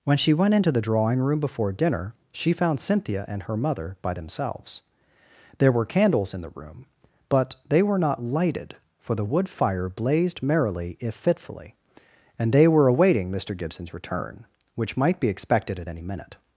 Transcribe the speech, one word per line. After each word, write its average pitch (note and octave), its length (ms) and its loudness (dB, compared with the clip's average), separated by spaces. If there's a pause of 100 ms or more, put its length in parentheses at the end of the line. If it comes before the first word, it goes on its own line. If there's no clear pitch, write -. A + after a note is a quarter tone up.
When C#3+ 140 2
she D#3 160 2
went G3 220 4
into F#3 160 2
the B2 100 0
drawing A2 380 0
room C#3+ 200 0
before A#2 320 -2
dinner, G2+ 440 -2 (160)
she - 220 -2
found E3 260 0
Cynthia A2 480 -2
and G2+ 160 -8
her A2 140 -4
mother G#2+ 440 -4
by F2+ 140 -2
themselves. - 680 -8 (800)
There C3+ 140 6
were A#2 120 2
candles E3 480 2
in F#2 80 -6
the E2 140 -10
room, D2 320 -16 (420)
but C3 280 2 (120)
they D#3 140 4
were G3+ 160 0
not C#3+ 260 0
lighted, C#3 520 -2 (260)
for - 120 -2
the G#2 120 -2
wood E3 220 -2
fire F#2+ 420 0
blazed D3+ 520 0
merrily G#2 580 0
if A#2 140 -6
fitfully, - 600 -4 (640)
and A2+ 120 2
they C#3+ 160 8
were D#3 220 6
awaiting B2+ 420 4
Mister G2 240 -6
Gibson's F2 380 -8
return, - 540 -8 (280)
which A2+ 220 -4
might D3 240 0
be A#2+ 80 0
expected G2+ 500 -2
at F2 120 -10
any E2+ 140 -10
minute. F2+ 360 -10 (200)